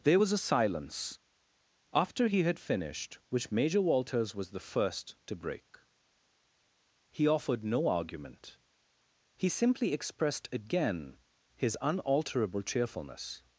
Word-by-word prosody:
There 165 Hz, +6 st, +8 dB
was 210 Hz, 0 st, +5 dB
a 205 Hz, -, +4 dB
silence 95 Hz, -, 0 dB, 0.7 s
after 225 Hz, +8 st, +3 dB
he 200 Hz, -4 st, +4 dB
had 170 Hz, 0 st, +1 dB
finished, -, -, -4 dB
which 125 Hz, -2 st, -1 dB
Major 155 Hz, -, +3 dB
Walters 130 Hz, -, +2 dB
was 95 Hz, -2 st, -6 dB
the 95 Hz, -, -8 dB
first -, -, -2 dB
to -, -, -5 dB
break. -, -, -9 dB, 1.3 s
He 150 Hz, -, +2 dB
offered 140 Hz, -7 st, +2 dB
no 110 Hz, +3 st, +2 dB
argument 85 Hz, -3 st, -5 dB, 0.8 s
he 185 Hz, -, +2 dB
simply 240 Hz, -, +2 dB
expressed 150 Hz, 0 st, -2 dB
again 105 Hz, -, -2 dB, 0.4 s
his 110 Hz, -, 0 dB
unalterable 135 Hz, -, +1 dB
cheerfulness. 100 Hz, -, -4 dB
130 Hz, 120 wpm, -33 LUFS, 100-170 Hz, 1.3 s, There